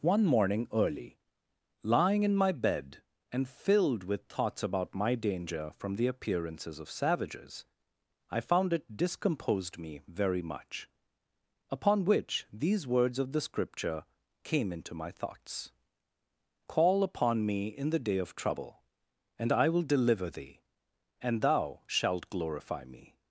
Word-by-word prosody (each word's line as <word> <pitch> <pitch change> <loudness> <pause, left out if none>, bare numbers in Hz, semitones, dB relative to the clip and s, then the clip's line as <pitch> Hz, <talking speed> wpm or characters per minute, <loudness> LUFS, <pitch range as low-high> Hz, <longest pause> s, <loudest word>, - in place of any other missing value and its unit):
One 200 +7 +5
morning 110 - +3
early, 110 - 0 0.6
lying 185 - +5
in 205 -1 +4
my 195 -1 +5
bed, 70 - -2 0.3
and 130 +1 -1
filled 140 - +3
with 100 +1 -3
thoughts - - -3
about 95 -1 -2
my 105 +5 +2
danger 90 -9 -3
from 100 -1 -4
the 115 +5 +2
appearances 85 - -4
of 80 - -11
savages, - - -2 0.7
I 115 - 0
found 175 +8 +3
it 130 -10 -3
discomposed 140 - 0
me 80 -4 -10
very 90 0 0
much; 80 -4 -8 0.8
upon 205 -1 +3
which 210 +4 +2
these 160 - 0
words 125 +1 +3
of 135 -1 -1
the 155 - +1
Scripture 80 - -3 0.4
came 95 - 0
into 85 0 -9
my 80 +1 -6
thoughts, - - -8 0.9
"Call 185 +5 +5
upon 120 - +1
Me 100 -1 0
in 140 +8 -3
the 165 - +1
day 100 -3 0
of 90 -2 -4
trouble, - - -4 0.6
and 115 0 -1
I 160 - +6
will 175 +1 +3
deliver 120 - +3
thee, 70 - -13 0.6
and 120 -3 -1
thou - - +2
shalt 90 -1 0
glorify 80 -8 -4
Me." 65 0 -19
115 Hz, 140 wpm, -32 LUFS, -, 0.9 s, I